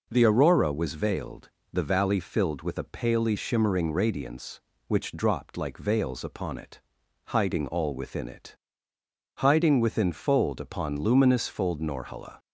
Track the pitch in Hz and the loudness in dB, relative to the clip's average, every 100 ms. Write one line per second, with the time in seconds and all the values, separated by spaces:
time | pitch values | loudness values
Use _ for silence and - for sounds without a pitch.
0 | _ 123 113 107 156 170 80 73 80 78 | _ 4 6 6 6 6 2 0 -2 -2
1 | 107 85 58 57 - _ _ 92 76 92 | -2 -2 -6 -12 -18 _ _ -4 0 2
2 | 98 101 - 117 90 76 85 80 73 - | 2 0 0 0 0 -2 -4 -6 -8 -4
3 | 120 117 113 104 - 117 107 90 82 78 | -2 0 0 -2 -2 0 2 2 0 0
4 | 113 76 62 60 - - _ _ _ 104 | -2 -2 -8 -10 -14 -18 _ _ _ -2
5 | - 82 110 82 - - 76 - 80 110 | -2 -2 0 0 -4 -6 -6 -4 -2 0
6 | 73 65 76 - 87 65 - - _ _ | -2 -4 -8 -6 -8 -8 -12 -20 _ _
7 | _ _ - 117 101 85 69 87 78 65 | _ _ -4 -2 0 -2 -2 -2 -2 -4
8 | 65 85 60 52 - - _ _ _ _ | -6 -6 -8 -12 -18 -20 _ _ _ _
9 | _ _ _ - 135 156 160 139 113 - | _ _ _ -2 2 4 4 4 2 2
10 | 92 82 - 139 82 67 69 - 76 73 | 0 0 0 0 0 -4 -8 -4 -4 -2
11 | 87 131 131 123 - - 92 78 78 67 | 2 4 6 4 -2 -4 -2 -2 -4 -6
12 | 60 58 50 - _ | -8 -12 -14 -18 _